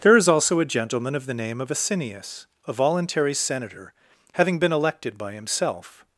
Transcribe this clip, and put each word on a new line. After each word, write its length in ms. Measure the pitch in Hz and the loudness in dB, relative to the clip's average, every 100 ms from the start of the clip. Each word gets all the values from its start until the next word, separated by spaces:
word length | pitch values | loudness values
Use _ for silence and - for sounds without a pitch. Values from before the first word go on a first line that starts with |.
There 160 | 208 226 | 8 8
is 100 | 175 | 8
also 320 | 156 - 170 | 4 4 0
a 60 | |
gentleman 480 | 151 123 113 123 123 | 0 -2 -2 -4 -4
of 140 | 143 131 | -6 -6
the 60 | |
name 280 | 120 113 117 | -6 -6 -6
of 80 | 131 | -6
Asinius, 800 | - - 196 123 98 - - - _ - | -4 -2 -4 -4 -10 -14 -16 -18 _ -10
a 40 | |
voluntary 640 | 117 139 175 175 160 143 | 0 2 2 -2 0 0
senator, 580 | 139 - 131 113 92 92 _ _ _ _ | 0 -4 -4 -6 -14 -20 _ _ _ _
having 220 | - 180 170 | 0 0 2
been 140 | 170 | 2
elected 460 | 156 156 - 123 104 | 2 0 -2 -10 -8
by 160 | 101 | -10
himself. 720 | 107 107 - 165 90 - - _ | -10 -8 -2 -2 -4 -12 -20 _